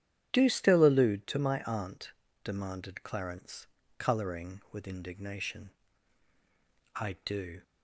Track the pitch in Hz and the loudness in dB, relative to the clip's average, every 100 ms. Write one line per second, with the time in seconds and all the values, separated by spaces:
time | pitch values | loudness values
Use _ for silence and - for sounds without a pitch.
0 | _ _ _ - 262 - - 175 156 135 | _ _ _ 4 4 4 6 8 8 8
1 | 120 101 - - 139 135 - 110 92 - | 4 2 -4 -2 0 -2 -2 -4 -6 -10
2 | - _ _ _ - 98 98 95 95 95 | -18 _ _ _ -8 -6 -6 -6 -10 -14
3 | - 104 92 90 - - - _ _ _ | -8 -6 -6 -8 -12 -18 -18 _ _ _
4 | - 110 98 87 87 95 _ 104 95 92 | -2 -2 -2 -6 -10 -14 _ -12 -10 -10
5 | 90 92 101 101 - 92 95 _ _ _ | -10 -10 -10 -8 -8 -10 -18 _ _ _
6 | _ _ _ _ _ _ _ _ _ - | _ _ _ _ _ _ _ _ _ -8
7 | 107 90 - 101 90 87 _ _ | -8 -8 -6 -6 -6 -14 _ _